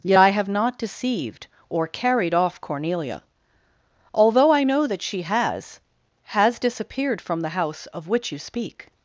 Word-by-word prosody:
Yet 190 Hz, +1 st, +6 dB
I 190 Hz, +1 st, +9 dB
have 205 Hz, 0 st, 0 dB
not 220 Hz, +5 st, 0 dB
deceived 235 Hz, +2 st, -5 dB, 0.2 s
or 165 Hz, -1 st, -1 dB
carried 235 Hz, -3 st, 0 dB
off 175 Hz, 0 st, +1 dB
Cornelia, 155 Hz, -2 st, -5 dB, 0.9 s
although 250 Hz, +8 st, +6 dB
I 290 Hz, -2 st, +4 dB
know 275 Hz, +3 st, +2 dB
that 195 Hz, -9 st, -4 dB
she 190 Hz, -3 st, -4 dB
has 215 Hz, +7 st, -2 dB, 0.5 s
has 215 Hz, +3 st, +3 dB
disappeared 245 Hz, -1 st, -3 dB
from 165 Hz, -1 st, -4 dB
the 155 Hz, -, -3 dB
house 165 Hz, -3 st, -4 dB
of 170 Hz, -1 st, -12 dB
which 240 Hz, -3 st, -1 dB
you 145 Hz, -, -7 dB
speak. 235 Hz, +10 st, -9 dB
205 Hz, 160 wpm, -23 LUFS, 170-240 Hz, 0.9 s, I